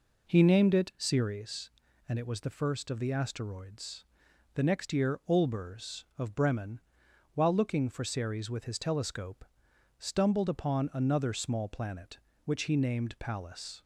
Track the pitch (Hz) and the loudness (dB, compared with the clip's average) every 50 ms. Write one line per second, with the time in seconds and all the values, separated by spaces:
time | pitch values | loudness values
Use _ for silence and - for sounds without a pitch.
0 | _ _ _ _ _ _ - 175 170 175 185 196 202 196 180 185 185 - _ _ | _ _ _ _ _ _ 8 8 10 10 8 8 6 6 6 4 2 0 _ _
1 | - - 143 127 117 104 104 101 107 - - - - - _ _ _ _ _ _ | -4 0 2 2 2 0 -4 -8 -10 -10 -12 -12 -12 -14 _ _ _ _ _ _
2 | _ - 123 117 120 120 117 107 - 131 - - 151 143 143 131 - - 131 110 | _ -4 -4 -4 -2 -4 -6 -6 -6 -10 -6 -2 -2 -2 -2 -4 -6 -6 -4 -4
3 | 123 127 135 135 135 - - - 113 104 95 92 95 98 101 - - - - - | -2 -2 0 0 -2 -2 -4 -8 -8 -6 -8 -10 -12 -14 -14 -14 -14 -14 -14 -14
4 | _ _ _ _ _ _ _ _ _ _ _ - 139 156 196 - - - - 143 | _ _ _ _ _ _ _ _ _ _ _ 0 2 2 2 0 -2 -4 0 0
5 | 135 131 143 - _ - 170 180 170 135 113 104 90 87 95 110 - - - - | 0 0 -2 -4 _ 2 4 4 4 2 0 -4 -6 -10 -12 -12 -12 -12 -12 -12
6 | - _ _ - 127 110 104 - 143 143 131 110 98 101 113 127 _ _ _ _ | -14 _ _ -8 -8 -6 0 2 2 2 2 0 -2 -8 -10 -12 _ _ _ _
7 | _ _ _ _ _ _ _ 147 156 170 180 196 214 - - 156 131 123 - - | _ _ _ _ _ _ _ 2 2 4 4 2 0 2 2 0 0 0 -2 -4
8 | 123 - - 131 117 110 107 110 107 107 120 117 - 123 110 - - 160 160 147 | -6 -4 -2 -2 -2 -2 -4 -4 -4 -4 -6 -6 -6 -8 -8 -4 -2 -2 -2 -2
9 | 120 - - - 95 92 - _ - _ _ _ _ _ _ _ _ _ _ _ | -2 -4 -6 -8 -10 -10 -12 _ -20 _ _ _ _ _ _ _ _ _ _ _
10 | - - - - 190 208 202 208 196 180 160 - - 147 139 135 135 147 - 131 | -12 -2 2 4 4 4 4 2 0 0 -2 -2 -2 0 2 2 0 0 0 0
11 | 131 135 143 151 135 123 107 - - - 120 113 107 101 - - 117 104 98 90 | 2 2 2 2 0 -2 -2 -4 -2 -2 -2 -2 -2 -6 -6 -6 -6 -6 -6 -8
12 | 87 - - _ _ _ _ _ _ 151 151 - - - 156 143 131 123 120 117 | -12 -16 -20 _ _ _ _ _ _ -4 -4 -2 0 0 2 2 2 2 0 -2
13 | 117 113 - _ - - 110 98 90 85 85 - - - - - _ | -2 -4 -6 _ -8 -6 -6 -6 -8 -12 -14 -14 -14 -14 -14 -16 _